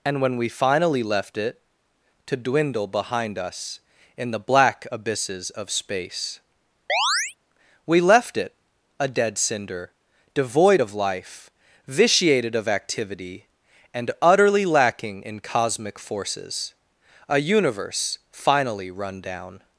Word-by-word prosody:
And 140 -1 -2
when 130 -2 0
we 120 -1 -2
finally 140 +2 +2
left 100 -2 -3
it 105 - -5 0.6
to 140 - -4
dwindle 130 -3 -1
behind 105 +2 -4
us - - -8 0.4
in 120 -1 -6
the 110 - -4
black 135 +6 +4
abysses 105 -5 -5
of - - -11
space, - - -5 1.4
we 170 +2 +5
left 210 +7 +5
it, 475 +2 -4 0.5
a 140 - 0
dead 110 -5 -2
cinder, 95 -5 -2 0.4
devoid 155 - +5
of 100 - -1
life, 100 -3 -5 0.4
vitiated 135 - +4
of 115 -2 -2
activity, 95 -2 -5 0.5
and 120 -1 -4
utterly 200 +4 +6
lacking 115 - +2
in 105 +1 -12
cosmic 110 -1 -3
forces, - - -6 0.6
a 145 -1 +3
universe 205 +9 0
finally 125 -10 0
run 95 0 -9
down. 90 0 -12
115 Hz, 120 wpm, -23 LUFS, 100-145 Hz, 1.4 s, utterly